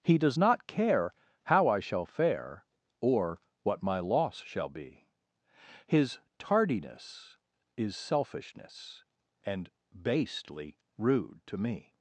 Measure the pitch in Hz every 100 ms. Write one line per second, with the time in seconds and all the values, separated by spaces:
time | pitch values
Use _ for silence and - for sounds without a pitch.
0 | - 165 151 131 208 - - - 226 131
1 | 87 _ _ _ - 170 156 101 - 98
2 | 87 - 165 80 62 73 _ _ _ _
3 | 123 123 85 85 _ _ 104 95 95 95
4 | 87 127 151 - - 101 71 71 67 -
5 | _ _ _ _ _ _ - - _ 156
6 | 135 - _ _ - 208 208 110 71 58
7 | - - - - _ _ _ - 107 -
8 | - 151 135 73 - - - - - -
9 | _ _ _ _ - 95 87 _ _ 92
10 | 92 143 120 - - 76 76 - _ -
11 | 113 135 69 80 - 95 113 104 - _